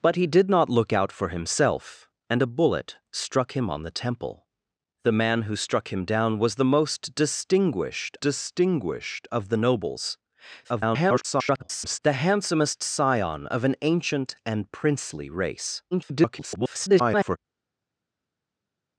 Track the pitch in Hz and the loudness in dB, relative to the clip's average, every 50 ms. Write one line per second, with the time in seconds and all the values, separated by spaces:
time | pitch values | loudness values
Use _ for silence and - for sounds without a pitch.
0 | - 165 170 175 180 156 143 180 196 190 196 170 151 - 120 117 110 - 110 98 | 2 2 2 2 0 4 4 4 4 6 4 4 4 4 4 2 4 4 2 2
1 | 98 - - - 101 85 85 87 82 - - - 147 123 80 67 - - - - | 2 0 -2 -4 -4 -4 -2 -6 -4 -4 2 2 4 2 2 0 -6 -12 -20 -20
2 | - _ _ _ _ _ 117 120 131 123 120 143 170 139 92 71 - - - _ | -20 _ _ _ _ _ 0 0 0 0 2 2 2 4 2 0 -4 -8 -18 _
3 | _ _ - - - - - 131 123 - - 135 123 92 73 76 80 85 _ - | _ _ -10 -10 -10 0 0 0 0 0 -2 -2 -2 -2 -2 -4 -6 -8 _ -6
4 | - 120 123 - - 64 50 - _ _ _ _ _ _ _ _ _ _ _ _ | -4 -4 -4 -4 -6 -8 -8 -10 _ _ _ _ _ _ _ _ _ _ _ _
5 | _ 117 110 110 113 113 113 117 110 104 107 98 - - - 113 - - - 95 | _ 2 2 4 2 2 2 0 0 -2 -4 -6 -4 -2 -2 -2 -2 -2 -6 -6
6 | 90 95 107 110 113 113 110 104 113 117 101 123 135 131 139 151 156 143 - - | -2 0 0 0 2 0 2 2 0 0 2 2 2 4 4 2 2 0 -4 -8
7 | - - - - 156 143 - - - _ 185 190 196 175 113 92 73 65 - - | -10 -10 -2 -2 -2 -2 -2 -8 0 _ 2 4 4 2 2 0 -4 -4 -4 -8
8 | - - - - - 147 135 - - - _ - 180 185 180 147 98 82 67 60 | -10 -10 -10 -2 -2 -2 -2 -2 -8 -6 _ 2 2 2 2 2 0 -2 -4 -4
9 | - - - - - - - 120 101 98 113 110 110 123 127 107 85 73 64 - | -6 -10 -10 -12 -10 -4 -4 -4 -2 0 0 2 4 2 2 2 0 -6 -6 -6
10 | - - - _ _ _ _ _ - - - - _ - 120 107 110 113 113 127 | -8 -10 -10 _ _ _ _ _ -20 -20 -20 -20 _ -6 -4 0 0 0 2 2
11 | 170 190 233 247 - - - 139 - - 139 - - - - - - - - - | 4 2 2 2 0 -2 -4 -2 0 0 -2 -2 -4 -12 -10 -8 -8 -8 -8 0
12 | - 151 139 127 143 185 202 208 190 - 175 156 151 147 - _ - - - - | 0 0 0 2 2 2 2 0 0 0 2 2 2 0 0 _ -6 -6 -2 0
13 | 143 135 127 113 95 82 78 71 71 - - 123 117 135 131 _ 139 156 165 175 | 2 2 2 2 0 -2 -4 -6 -6 -4 -4 0 0 0 0 _ 0 0 0 0
14 | - - 151 139 131 - - _ _ 113 110 107 101 _ - - - 151 147 131 | 0 -2 -2 -2 -2 -4 -8 _ _ -2 -2 -2 -4 _ -8 -2 0 0 0 0
15 | - - - 76 71 69 76 90 92 78 - - - - - - _ _ 180 185 | -4 -10 -10 -10 -10 -8 -4 -2 -2 -2 -4 -6 -10 -10 -10 -12 _ _ -4 -4
16 | - - 139 131 156 120 - - - - - 90 120 - - - - 190 202 175 | -4 -6 0 0 0 0 0 -10 -12 -10 -6 -4 -6 -6 -4 -8 2 4 4 4
17 | 123 117 107 104 - - 90 - _ _ _ _ _ _ _ _ _ _ _ _ | 4 4 2 2 0 0 -4 -6 _ _ _ _ _ _ _ _ _ _ _ _
18 | _ _ _ _ _ _ _ _ _ _ _ _ _ _ _ _ _ _ _ | _ _ _ _ _ _ _ _ _ _ _ _ _ _ _ _ _ _ _